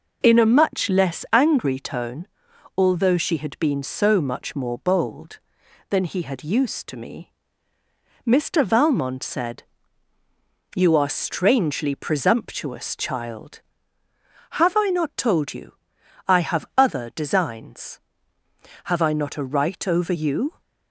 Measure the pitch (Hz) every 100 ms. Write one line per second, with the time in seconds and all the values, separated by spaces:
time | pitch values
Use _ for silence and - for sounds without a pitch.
0 | _ _ 233 233 220 254 320 - - 185
1 | 185 - - 233 302 294 143 131 - 131
2 | 120 131 180 _ _ _ - - 185 180
3 | 185 175 - 156 147 - 156 143 135 -
4 | 208 208 139 131 - 143 123 120 - 190
5 | 123 - 160 - _ _ _ _ _ 190
6 | 185 185 139 135 151 226 262 - - 120
7 | 113 151 - _ _ _ _ _ _ _
8 | _ _ - 262 - 330 202 233 311 220
9 | 127 127 - 147 120 117 _ _ _ _
10 | _ _ _ _ _ _ _ - 180 160
11 | 143 - - - 190 262 160 - 143 139
12 | - 151 180 226 - - 135 - - -
13 | - 127 120 113 - - _ _ _ _
14 | _ _ _ _ _ - 349 415 415 359
15 | 330 - 240 170 147 - - _ _ _
16 | _ - - 180 165 165 - - 269 139
17 | 120 - 147 196 151 113 110 - - -
18 | _ _ _ _ _ _ - - - 170
19 | 160 151 147 - 135 139 151 - 202 170
20 | 170 170 151 147 285 _ _ _ _